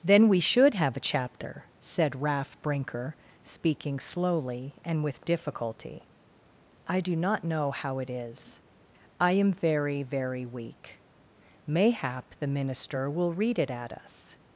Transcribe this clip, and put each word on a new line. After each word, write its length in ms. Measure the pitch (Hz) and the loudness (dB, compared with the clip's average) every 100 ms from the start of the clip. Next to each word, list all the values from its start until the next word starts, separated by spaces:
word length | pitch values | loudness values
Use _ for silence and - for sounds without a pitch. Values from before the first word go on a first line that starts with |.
"Then 240 | 170 202 220 | 6 8 8
we 120 | 185 | 6
should 340 | - 240 277 | 4 6 6
have 240 | 214 147 120 | 6 0 0
a 40 | |
chapter," 640 | - 139 127 _ 139 - - _ | -2 -2 -2 _ -12 -12 -18 _
said 420 | - - 151 135 | -8 0 0 0
Raff 380 | 147 143 - - | -2 -2 -4 -6
Brinker, 540 | 147 143 131 120 127 - - - | -2 -2 -2 -6 -6 -10 -20 -20
speaking 560 | - - 165 147 147 139 | -20 -2 0 0 -4 -6
slowly 760 | - 180 180 170 127 123 131 - | -6 -2 0 0 -2 -8 -10 -12
and 200 | 170 160 | -4 -2
with 200 | 151 - | -2 -4
difficulty. 840 | - 170 - - 117 - - - - _ _ _ _ _ _ _ - | -2 -2 -2 -6 -6 -6 -14 -14 -18 _ _ _ _ _ _ _ -4
"I 140 | 185 | -2
do 140 | 180 | 0
not 280 | 165 180 214 | 0 0 -2
know 280 | 165 160 143 | -2 -2 -2
how 280 | 131 143 135 | -2 -4 -4
it 100 | 131 | -4
is. 500 | 123 120 117 - - _ _ _ - - _ | -6 -8 -12 -20 -20 _ _ _ -20 -20 _
I 140 | 180 | 4
am 200 | 190 202 | 6 4
very, 480 | 185 165 151 147 143 | 4 2 2 0 -2
very 420 | 131 135 131 127 | -2 -2 -2 -4
weak. 540 | 123 123 117 - - - _ _ _ _ - _ - | -6 -8 -10 -12 -20 -20 _ _ _ _ -20 _ -2
Mayhap 680 | 160 220 233 131 127 - - | 4 4 4 -4 -6 -12 -6
the 80 | 143 | -2
minister 600 | 139 135 131 - 135 139 | 0 -2 -4 -6 -4 -4
will 240 | 156 175 | -2 -2
read 260 | 170 226 220 | 0 -2 0
it 100 | 127 | -2
at 220 | 123 123 | -4 -8
us." 440 | - - - - - _ | -12 -16 -20 -20 -20 _